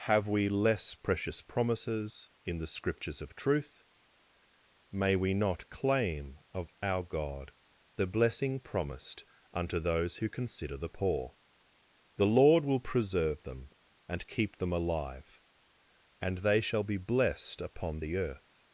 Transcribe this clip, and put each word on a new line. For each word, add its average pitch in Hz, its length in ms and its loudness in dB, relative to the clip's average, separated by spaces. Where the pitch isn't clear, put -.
Have 107 220 4
we 104 220 4
less 104 460 2
precious - 480 -2
promises 113 880 -4
in 87 140 -2
the 80 80 -2
Scriptures - 560 -4
of 76 140 -12
Truth, - 480 -2
may 98 240 2
we 95 200 2
not 98 340 0
claim 80 680 -2
of 87 280 -6
our 92 220 0
God 71 480 -6
the 95 100 0
blessing 117 520 2
promised - 680 -6
unto 87 260 -2
those 85 360 0
who 113 120 -2
consider 82 480 -4
the 78 140 -6
poor, 73 460 -2
the 101 100 4
Lord 143 400 8
will 139 140 2
preserve 92 640 0
them 65 260 -12
and 87 160 -6
keep - 300 -2
them 90 180 -2
alive 78 680 -4
and 92 200 -2
they 104 220 4
shall 107 220 -2
be 104 140 -2
blessed 110 640 0
upon 82 380 -6
the 78 180 -4
earth. 78 580 -6